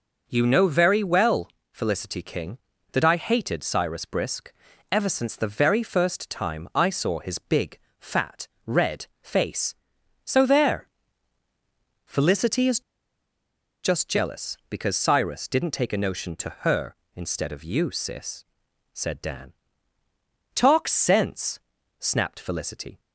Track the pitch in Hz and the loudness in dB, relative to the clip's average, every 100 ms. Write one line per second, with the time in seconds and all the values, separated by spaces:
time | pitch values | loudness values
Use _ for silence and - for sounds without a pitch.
0 | _ _ _ 120 120 139 190 147 175 208 | _ _ _ 2 4 4 4 4 4 4
1 | 196 180 233 139 85 _ _ - 110 101 | 2 4 4 2 -4 _ _ -4 0 0
2 | - 92 - 90 85 117 _ _ _ - | -2 -8 -6 -8 -8 -10 _ _ _ 2
3 | 160 170 - 240 - 82 - 101 85 82 | 4 2 0 -2 0 -4 -2 0 0 -4
4 | - 90 113 - - _ _ _ _ 202 | -4 -2 -2 -6 -12 _ _ _ _ 0
5 | 202 - 117 - 107 101 147 220 226 185 | 0 -2 -4 -2 -4 2 2 2 0 0
6 | 180 - - - 85 78 85 - 180 - | 0 -2 -10 -6 -4 -4 -4 0 0 0
7 | 104 82 92 85 _ 151 82 - _ _ | -2 -2 -4 -8 _ 0 0 -8 _ _
8 | - 180 92 - - _ - 135 127 76 | -4 -2 -2 -8 -16 _ -2 0 0 -4
9 | - _ - 196 92 - - - _ _ | -12 _ -2 0 0 -2 -6 -8 _ _
10 | _ _ - 262 262 277 285 90 - _ | _ _ 0 2 6 4 4 0 -8 _
11 | _ _ _ _ _ _ _ _ _ _ | _ _ _ _ _ _ _ _ _ _
12 | _ - 147 208 233 - 254 240 _ _ | _ 0 2 2 0 2 0 0 _ _
13 | _ _ _ _ _ _ _ _ - 175 | _ _ _ _ _ _ _ _ 0 0
14 | - - 87 - - - _ 98 104 90 | 0 -2 -2 -4 -10 -12 _ -4 -2 0
15 | - 143 95 71 - 131 165 - 123 101 | 2 2 2 -4 -2 -2 0 -2 -2 0
16 | 101 92 92 80 - - 165 101 67 _ | -2 -2 -6 -6 -8 -4 -2 -2 -4 _
17 | _ - 87 - 78 73 80 117 160 - | _ -8 -6 -4 -4 -6 -4 -2 -2 -4
18 | - 55 - - _ _ _ _ _ - | -6 -8 -10 -12 _ _ _ _ _ -8
19 | 85 71 80 65 67 _ _ _ _ _ | -6 -4 -8 -8 -14 _ _ _ _ _
20 | _ _ _ _ _ - 254 320 - - | _ _ _ _ _ 2 4 4 2 0
21 | - 208 113 - - - _ _ _ _ | 4 4 2 -4 -6 -6 _ _ _ _
22 | - 120 92 - - 85 - - - - | -2 0 -2 -6 -6 -6 -6 -10 -14 -16
23 | _ | _